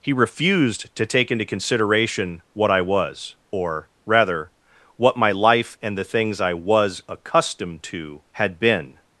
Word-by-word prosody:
He 140 - -1
refused 140 - +1
to 110 - -1
take 125 +2 +2
into 115 -4 -1
consideration 105 -4 0
what 105 -1 +1
I 95 -1 +4
was, 95 +2 -3 0.2
or, 85 -5 -5
rather, 75 - +2 0.5
what 125 +3 +4
my 110 -4 +3
life 115 +4 +3
and 105 -3 -6
the 95 - -4
things 110 -1 -2
I 90 -1 0
was 95 +1 +1
accustomed 165 - -2
to 75 -5 -11
had 95 -6 -2
been. 115 -5 +1
105 Hz, 150 wpm, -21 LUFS, 90-115 Hz, 0.5 s, I